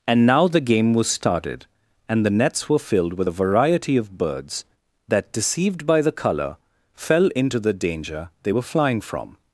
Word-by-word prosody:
And 120 0 +5
now 150 +9 +6
the 170 -2 +2
game 115 -3 +3
was 115 -1 +2
started, - - -2 0.4
and 110 -1 +1
the 105 -1 +2
nets 120 +6 0
were 150 0 +3
filled 85 -10 -1
with 95 0 -2
a 90 +2 -4
variety 140 - +2
of 105 -6 -3
birds 70 -2 -5 0.4
that - - -1
deceived 170 - -1
by 160 -1 +4
the 155 0 +1
colour - - -3 0.4
fell 170 +4 +3
into 130 -1 -1
the 110 0 0
danger 80 -2 -6
they 100 - -2
were 120 +4 0
flying 135 -6 0
from. - - -10
115 Hz, 185 wpm, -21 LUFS, 95-150 Hz, 0.4 s, now